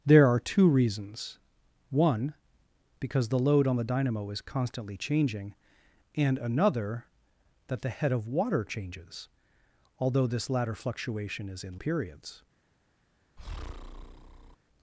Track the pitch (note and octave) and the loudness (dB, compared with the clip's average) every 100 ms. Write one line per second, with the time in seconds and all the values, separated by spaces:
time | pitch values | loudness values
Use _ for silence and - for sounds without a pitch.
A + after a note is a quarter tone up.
0 | C#3 D3+ C3+ A#2+ - - F#3 C3+ A#2+ G2 | 10 8 10 4 0 6 6 6 2 0
1 | G2+ G#2 - - _ _ _ _ _ C3+ | -10 -12 -14 -14 _ _ _ _ _ 2
2 | E3 A2 C#3 - _ _ _ _ _ _ | 2 2 -2 -6 _ _ _ _ _ _
3 | B2+ C#3 A2+ B2+ C3 D3 C3+ B2 A2+ B2+ | -2 0 0 2 4 4 4 0 -2 -2
4 | C3+ A2 G2+ G#2 - C3+ B2 - G#2 G2 | -2 -2 -6 -8 -6 -4 -4 -6 -10 -10
5 | - D3+ C#3+ G#2+ G2 - _ _ _ _ | -2 0 2 -2 -10 -14 _ _ _ _
6 | _ - C#3+ C3 A#2+ A#2+ G3+ B2 G#2 A#2 | _ -2 0 0 -2 2 2 0 -6 -8
7 | - _ _ _ _ _ - B2+ B2+ - | -12 _ _ _ _ _ -10 -6 -6 -4
8 | D3 B2 A2 C#3 A#3 D#3+ G2+ A2+ F#2 F2 | -2 -2 -2 -4 -2 -2 -4 -8 -10 -12
9 | E2+ - - _ _ _ _ _ _ _ | -16 -18 -18 _ _ _ _ _ _ _
10 | C3 C3 B2+ A#2 - B2+ A#2 G#2+ B2+ - | 0 2 2 -2 -2 -2 -2 -4 -6 -6
11 | - G#2+ G2+ - G2+ F#2 F#2+ F2+ D3 E3 | -6 -6 -6 -8 -10 -10 -12 -8 -4 -4
12 | F#2 D2 - - _ _ _ _ _ _ | -4 -10 -18 -20 _ _ _ _ _ _
13 | _ _ _ - - C2+ C2 B1+ B1+ C2 | _ _ _ -18 -12 -10 -10 -12 -14 -16
14 | B1+ C2 B1+ B1+ - - _ _ | -18 -20 -20 -20 -20 -20 _ _